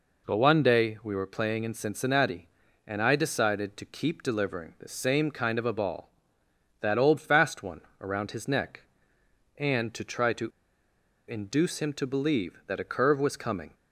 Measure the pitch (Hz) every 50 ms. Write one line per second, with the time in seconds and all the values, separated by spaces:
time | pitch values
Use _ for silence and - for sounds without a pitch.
0 | _ _ _ _ _ - 98 104 123 143 160 160 135 127 120 117 113 113 107 104
1 | - 107 101 95 95 - - - 113 110 110 110 113 113 110 - - 107 101 -
2 | - 127 135 139 135 - - 87 - _ _ _ _ _ _ _ _ - 104 101
3 | 110 123 143 143 160 147 - - 113 107 104 101 104 98 - - 107 _ - -
4 | - 147 165 - - 135 113 104 101 92 92 87 82 78 - _ - - - -
5 | - 131 135 147 156 151 - - 123 113 113 117 113 120 104 107 104 92 78 -
6 | - _ _ _ _ _ _ _ _ _ _ _ _ _ _ _ - 107 107 117
7 | 131 147 156 143 - - 147 151 160 - - - - 92 82 78 - _ _ _
8 | - 95 98 101 104 104 - 113 - - 139 123 85 - - - _ _ _ _
9 | _ _ _ _ _ _ _ _ _ _ _ - 143 143 135 120 117 110 - -
10 | 107 - - - 120 120 107 - 113 113 _ _ _ _ _ _ _ _ _ _
11 | _ _ _ _ _ - 117 110 101 101 - 143 170 175 - - 156 151 139 -
12 | 147 131 135 139 139 160 151 117 92 80 - - _ - 98 90 95 _ - -
13 | 123 143 151 135 143 143 - - - 123 107 90 78 78 _ _ _ _